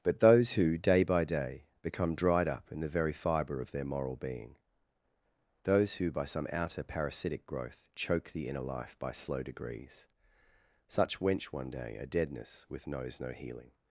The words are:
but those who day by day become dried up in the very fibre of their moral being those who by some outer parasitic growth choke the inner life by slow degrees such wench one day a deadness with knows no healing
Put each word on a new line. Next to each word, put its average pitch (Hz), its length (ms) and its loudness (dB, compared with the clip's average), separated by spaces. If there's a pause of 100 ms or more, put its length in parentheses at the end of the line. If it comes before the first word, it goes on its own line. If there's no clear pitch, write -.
but 87 160 2
those 117 340 8
who 82 240 4
day 92 260 6
by 87 220 4
day 67 400 -4 (160)
become 85 340 -2
dried 87 320 4
up - 240 -6
in 78 80 -8
the 80 80 -2
very 78 260 0
fibre 76 480 -2
of 62 100 -8
their 69 140 -6
moral 69 300 -4
being 64 420 -10 (1040)
those 101 320 4
who 87 160 0
by 71 140 -2
some 73 260 -4
outer 85 320 -4
parasitic 73 640 -4
growth 64 500 -10
choke - 360 -2
the 73 160 -6
inner 67 140 -6
life 65 360 -8
by 65 140 -6
slow 65 320 -6
degrees 62 640 -10 (800)
such - 320 2
wench 95 260 2
one 65 240 -8
day 60 280 -8
a 58 80 -8
deadness 69 600 -2
with - 200 -10
knows 65 320 -6
no 64 120 -6
healing 62 400 -12 (180)